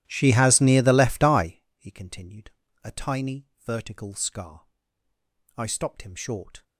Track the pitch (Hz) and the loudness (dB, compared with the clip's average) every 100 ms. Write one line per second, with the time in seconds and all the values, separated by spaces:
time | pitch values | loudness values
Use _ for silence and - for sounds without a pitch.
0 | _ - 139 120 131 - 135 131 127 131 | _ 0 4 4 4 4 6 6 6 4
1 | 131 - 147 143 82 _ _ _ - - | 4 4 2 4 0 _ _ _ -20 -16
2 | 90 - 90 107 - _ _ _ 113 - | -16 -16 -16 -20 -20 _ _ _ -16 -8
3 | - 135 135 139 _ _ - 117 - 104 | -6 -4 -4 -8 _ _ -8 -8 -8 -12
4 | 104 98 - - 85 78 _ _ _ _ | -12 -8 -8 -8 -16 -18 _ _ _ _
5 | _ _ _ _ _ - 113 - 156 - | _ _ _ _ _ -10 -8 -6 -8 -8
6 | 98 90 - 107 98 - _ | -18 -12 -8 -8 -10 -20 _